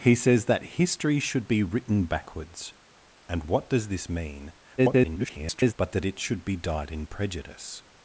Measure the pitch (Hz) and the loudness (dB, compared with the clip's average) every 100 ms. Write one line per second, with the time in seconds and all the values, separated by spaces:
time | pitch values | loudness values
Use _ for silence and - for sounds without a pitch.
0 | 123 120 131 120 107 113 - - 175 - | 6 6 6 4 4 0 0 0 0 2
1 | 151 147 - 135 104 107 95 104 - 104 | 0 2 0 -2 0 0 2 -2 0 0
2 | 85 76 - 82 76 - - - _ _ | 2 -2 -4 -12 -12 -14 -16 -18 _ _
3 | _ _ - 87 76 110 - 131 107 95 | _ _ -6 -4 0 -2 2 -2 0 -6
4 | - 85 80 71 73 - - - 131 135 | -4 -6 -6 -10 -16 -20 -10 2 4 6
5 | 82 80 123 - 78 - 123 - 92 95 | 4 0 -6 -4 -8 0 0 2 -2 0
6 | 95 - - 104 101 95 87 78 73 78 | -2 -4 -6 -4 -4 -4 -4 -4 -4 -8
7 | 76 - 101 85 - - - - _ - | -8 -4 -4 -4 -12 -16 -16 -16 _ -20